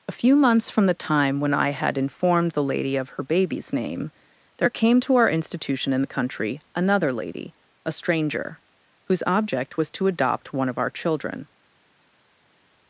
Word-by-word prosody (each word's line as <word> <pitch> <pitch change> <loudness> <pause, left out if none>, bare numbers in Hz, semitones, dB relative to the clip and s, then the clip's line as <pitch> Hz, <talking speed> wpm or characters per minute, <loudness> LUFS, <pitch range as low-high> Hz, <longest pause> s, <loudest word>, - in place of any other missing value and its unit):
A - - -6
few 255 +3 +4
months 240 -6 +5
from 210 -3 +3
the 180 - +4
time 145 -5 +1
when 145 0 +1
I 140 - +2
had 140 0 -2
informed 170 +5 +1
the 150 -2 0
lady 135 0 -1
of 130 0 -5
her - - -7
baby's 180 +7 -1
name, - - -4 0.5
there - - +3
came 235 +1 +4
to 260 +1 +2
our 235 -2 +6
institution 150 -4 -2
in 130 - +1
the 135 - +1
country 125 +2 -4
another 180 -4 +2
lady 120 - -8 0.3
(a 160 - -2
stranger), 155 -2 -2 0.5
whose 185 -1 0
object 180 -7 0
was 155 - 0
to 195 - -2
adopt 185 -4 0
one 135 -2 -1
of 125 - -6
our 125 - -1
children. 160 -4 -4
160 Hz, 170 wpm, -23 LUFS, 135-190 Hz, 0.5 s, our